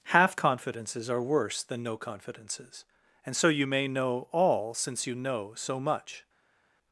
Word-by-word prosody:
Half 185 +2 +7
confidences 115 -2 -1
are 120 0 +1
worse 150 +5 +1
than 120 -2 -7
no 115 -2 -4
confidences, - - -10 0.4
and 130 - -6
so 175 - +6
you 145 -4 +4
may 135 0 +2
know 130 -2 -1
all 165 - +3
since 120 +1 -1
you 125 - -4
know 120 -5 -4
so 130 +2 -4
much. 150 +3 -3
130 Hz, 155 wpm, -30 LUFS, 120-140 Hz, 0.4 s, Half